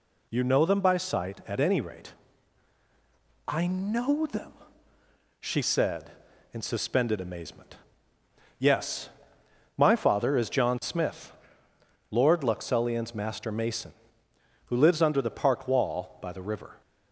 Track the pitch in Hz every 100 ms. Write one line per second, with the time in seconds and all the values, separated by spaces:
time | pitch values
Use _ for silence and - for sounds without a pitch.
0 | _ _ _ 120 123 135 165 196 185 180
1 | - 101 90 98 - 104 156 185 90 -
2 | - - _ _ _ _ _ _ _ _
3 | _ _ _ _ - 151 175 185 196 233
4 | 254 294 311 220 - - - _ _ _
5 | _ _ _ _ - 151 - - 104 82
6 | - - _ _ _ 113 - 113 - 131
7 | 120 104 90 87 82 - - - _ _
8 | _ _ _ _ _ _ 139 127 - -
9 | - - - _ _ _ _ - 147 226
10 | - 104 120 139 110 - 123 123 - 170
11 | 147 - - - - _ _ _ _ _
12 | _ 110 139 170 135 107 - 120 120 117
13 | 117 107 107 - 117 107 113 - - -
14 | _ _ _ _ _ _ _ 123 156 156
15 | 160 139 117 - 139 127 - 131 90 80
16 | 90 - 92 90 92 107 - - _ _
17 | _